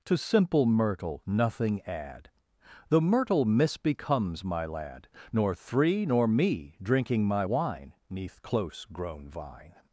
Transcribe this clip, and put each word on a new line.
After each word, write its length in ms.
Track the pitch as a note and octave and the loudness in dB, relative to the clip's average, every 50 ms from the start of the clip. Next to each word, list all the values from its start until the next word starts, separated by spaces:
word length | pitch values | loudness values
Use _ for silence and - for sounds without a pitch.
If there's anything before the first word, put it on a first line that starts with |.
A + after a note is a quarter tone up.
| _ | _
"To 120 | - F#3 | 0 0
simple 480 | - - - - G#3+ F#3 - - D3+ B2+ | 0 2 2 4 4 4 4 4 4 4
myrtle 580 | A#2 A2+ A2 A2 G#2+ G2 - - E2 D2 - _ | 6 4 4 2 0 0 -4 -6 -6 -6 -6 _
nothing 540 | F#2+ G2 G#2+ A#2 A2+ - - A#2 G#2+ G#2 G2 | -2 2 2 2 0 0 -2 -2 -2 -2 -2
add; 480 | _ - F2+ D#2+ D2 C#2 C2 A#1+ - - _ _ _ _ _ _ _ - - - - _ | _ -6 -6 -6 -8 -10 -12 -16 -20 -20 _ _ _ _ _ _ _ -20 -20 -20 -2 _
The 120 | D3+ D#3+ | 2 2
myrtle 440 | D#3+ F3 G#3+ B3 C4 - G3+ D#3 B2+ | 4 4 2 2 2 2 2 2 4
misbecomes, 1000 | G#2+ G#2+ A#2 D#3 D#3 - - - D#3+ C#3+ - - - C#3+ B2+ G#2 F2+ E2+ E2 F#2 | 4 4 4 2 2 0 -2 -2 -2 -2 -2 -2 0 0 0 0 -2 -4 -6 -6
my 200 | F#2 F2 E2 E2 | -4 -4 -4 -4
lad, 420 | D#2+ D#2+ D#2 D#2 C#2 C2+ - - _ _ - - - | -4 -6 -8 -8 -10 -12 -16 -20 _ _ -20 -16 -4
Nor 220 | - A2 G#2 G2 F2+ | -2 0 0 0 -2
three 520 | - - - A#2+ C3 D3+ E3 F#3+ G#3 G#3+ | -4 -8 -2 0 2 2 2 2 0 0
nor 200 | D#3+ B2 A#2+ A#2+ | 2 2 2 4
me 500 | A2+ A2 B2 E3+ G3+ C#3+ E2+ C#2+ C#2+ - _ | 4 2 2 2 2 0 -2 -6 -14 -16 _
drinking 420 | G2 G2+ C3 C3+ B2 - B2+ A2 G#2 | -2 0 0 0 2 0 0 0 2
my 200 | G2+ G2+ G2+ | 2 0 0
wine 520 | G2 F#2 A2+ C#3+ E3+ C#3+ F2+ C2+ C#2 C#2 - _ _ _ | 0 0 -2 -2 -2 -4 -6 -10 -12 -18 -20 _ _ _
'Neath 320 | F#2+ F#2+ F#2+ F2+ - - | -8 -8 -8 -10 -12 -16
close 440 | - - - A2+ G2 D#2 - - - | -8 -4 -2 -2 -2 -4 -8 -14 -18
grown 420 | - E2 F2 F2+ E2+ D#2 D2 C#2+ C#2+ | -14 -8 -8 -8 -8 -8 -10 -14 -12
vine." 460 | D2 E2 D2+ C#2+ B1 - - D#2+ F2 - _ _ | -12 -12 -12 -12 -16 -18 -20 -20 -20 -20 _ _